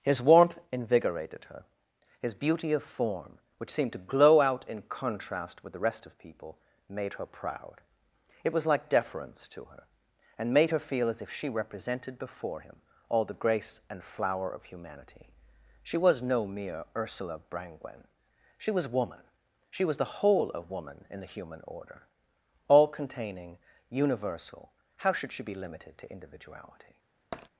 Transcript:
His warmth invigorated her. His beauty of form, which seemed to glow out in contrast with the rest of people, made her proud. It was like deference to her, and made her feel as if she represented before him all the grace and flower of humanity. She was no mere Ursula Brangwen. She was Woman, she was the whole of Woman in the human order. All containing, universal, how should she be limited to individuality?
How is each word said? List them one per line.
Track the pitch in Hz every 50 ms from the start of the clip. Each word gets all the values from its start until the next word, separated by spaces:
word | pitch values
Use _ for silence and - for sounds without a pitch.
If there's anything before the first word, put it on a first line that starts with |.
His | _ 143 143 -
warmth | 120 139 160 170 175 175 - - - _
invigorated | - 127 120 104 123 120 113 98 85 82 80 - - - - -
her. | - 64 - _ _ _ _ _ _ _ _ _ _ _
His | - 120 104
beauty | - 143 151 160 156 - 156 151
of | 139
form, | - - - - 123 110 98 87 71 - - - _ _ _ _
which | 117 -
seemed | - - 139 117 -
to | 101 92
glow | - 135 139 143 151 160 151
out | 139 135 131 123 -
in | - 113 104 -
contrast | _ - - 139 123 107 98 - - 101 92 85 87 - - -
with | 92 -
the | 87 98
rest | 113 - - -
of | 80 -
people, | _ - 82 78 _ 80 80 78 _ _ _ _ _ _ _
made | 98 104 101 98 -
her | - 92
proud. | - - - - 82 71 - - - - - _ _ _ _ _ _ _ _ _ _ _ - _
It | 165
was | 160 165 147
like | 160 147 139 - -
deference | 143 120 110 - - 82 69 62 - - - -
to | - - 62
her, | - 69 - - _ _ _ _ _ _ _ _ _ _ -
and | 117 120 127
made | 143 165 160
her | 170 147
feel | - - 139 127 120 117
as | 110 -
if | 104 -
she | - - - 143
represented | 110 110 104 - - 98 - 123 123 127 - 131 127
before | 123 135 123 - - - 101 82 76
him | 78 76 - - _ _ _ _ _ _
all | 117 117 110
the | 95 98 -
grace | - 113 113 107 - - - - _ _
and | 107 92
flower | - - - - 104 95 95 95 95 90
of | 50 - -
humanity. | - 92 87 85 82 73 69 - - - - - - _ - - - _ _ _ - _ _
She | _ - -
was | 165 180 185 156 120
no | 123 123 131 120 107
mere | 98 98 101 101 95 82 80 - _ _
Ursula | 113 110 110 - - 101 87 80 80 - _
Brangwen. | - 87 90 87 80 - - 55 53 - - _ _ _ _ _ _ _ _ _ _ _
She | - 220
was | 202 185 151 120
Woman, | 117 131 120 90 82 - - _ _ _ _ _ _ _ _ _
she | - - 190
was | 160 143
the | - 131 - - -
whole | - 202 202 175 120 -
of | - 82 87 85
Woman | 95 90 80 71 71 - - -
in | - 98
the | 92 - -
human | 107 90 80 80 80 -
order. | - 85 85 - - - - - _ _ _ _ _ _ _ _ _ _ _ _
All | - 143 147 151 151
containing, | 147 - 147 131 - 127 113 107 92 90 87 87 87 - _ _ _ _ _ _
universal, | 120 131 143 143 127 104 104 98 85 82 - - - - - _ _ _ _ _ _
how | _ - 190 185
should | - - 123
she | - - 120
be | 107 98
limited | 95 95 85 80 80 - 80 73 -
to | - -
individuality? | - 92 82 73 73 - - - - - - - - _ - _ _ _ _ _ _ _ _ _ - - - - _